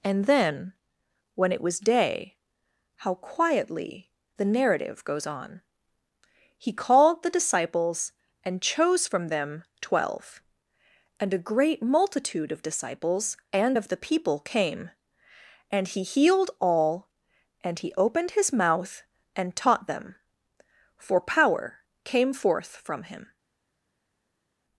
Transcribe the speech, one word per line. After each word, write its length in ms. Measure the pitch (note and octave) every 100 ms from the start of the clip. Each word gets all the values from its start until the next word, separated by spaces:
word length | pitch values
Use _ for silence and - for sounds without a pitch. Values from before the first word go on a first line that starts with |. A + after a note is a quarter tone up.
And 220 | G3 G3
then, 480 | G3+ C#4+ F3 C#3 F#3 _ _ _ _ _ _
"when 160 | - F#3
it 100 | -
was 180 | F3 F3
day" 580 | - A#3+ D3+ - - _ _ _ _ _ _ _
how 180 | G3
quietly 960 | F#3 - - E4 B3+ - E3 - - - _ _ -
the 80 |
narrative 580 | G3+ A3 C4 D#3+ - -
goes 240 | - D3 D3+
on 340 | C#3+ - F3+ _ _ _ _ _ _ _ _ _ _
"He 160 | -
called 480 | - - B3+ D#4 E4
the 140 | F4
disciples 760 | F4 - F#3 E3+ E3+ E3+ E3+ - _ _ _
and 200 | F#3 F#3
chose 420 | - - E4+ F4+
from 240 | - F#3+ E3+
them 380 | D#3 C#3+ D3+ - _
twelve, 600 | - E3+ - - - - _ _ _ _ _ _ _ _
and 140 | G3+
a 120 | F#3 E3+
great 360 | A3 D4+ D#4
multitude 680 | A3+ D4+ G4 C4+ - E3+ D3+
of 120 | D#3
disciples 720 | D#3+ - D#3+ C#3 E3 F#3 G#3+ - _
and 260 | G3 A#3 B3+
of 120 | G3+
the 80 | F3+
people 420 | - D#4+ A#3+ D3
came, 540 | - A#3 F3+ - - _ _ _ _ - - - _
and 160 | G3+ F#3+
He 160 | G3
healed 480 | F#3 C4+ D#4 F#4+ F#4 -
all 480 | F#3 E3 D#3 E3+ _ _ _ _ _ _
and 180 | F3 E3+
He 120 | - -
opened 340 | A3 E4 F4+
His 200 | G#4+ G4
mouth 500 | B3 F3 E3 F#3 - _ _ _ -
and 200 | F3+ -
taught 320 | C4 A#3 -
them 260 | D3 - - _ _ _ _ _ _ _ _
for 240 | - F#3
power 600 | - - C#4 E3 - - _ _
came 280 | - B3+ C4
forth 440 | C4 G3+ D#3+ - -
from 260 | - D3
Him." 300 | E3 - - _ _ _ _ _ _ _ _ _ _ _ _ _ _